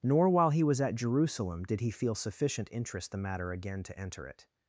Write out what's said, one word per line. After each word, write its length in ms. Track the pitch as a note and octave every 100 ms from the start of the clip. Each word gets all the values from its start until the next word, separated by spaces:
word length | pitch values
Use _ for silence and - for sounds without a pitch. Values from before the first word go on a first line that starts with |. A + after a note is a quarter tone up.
Nor 260 | B2 D3 F#3
while 200 | F3+ E3
he 140 | D3+
was 180 | D3+ C3+
at 140 | C3+
Jerusalem 680 | A2+ A#2+ C3 D#3+ - F#2+ E2+
did 160 | F2+ G#2
he 120 | A#2
feel 240 | - A#2+
sufficient 540 | G#2+ A2 - C#3+ - G2
interest 400 | A#2 A#2 F#2 -
the 60 | G2
matter 340 | G2 F#2 F2+
again 320 | F2+ G2 F#2+
to 140 | F#2 -
enter 280 | F#2+ - C2+
it. 220 | - _ _